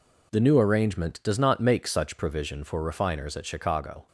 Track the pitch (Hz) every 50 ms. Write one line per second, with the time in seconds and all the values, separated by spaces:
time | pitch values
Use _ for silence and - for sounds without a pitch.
0 | _ _ _ _ _ _ - 107 113 139 151 131 107 101 107 107 110 107 95 92
1 | 82 80 - - _ 107 101 110 139 135 123 - 113 123 120 - - - - 87
2 | 76 - - - - 80 71 76 73 - 71 71 73 - - 82 80 80 78 -
3 | 101 92 82 71 69 73 - - - - - 78 - 90 80 76 73 73 76 -
4 | - _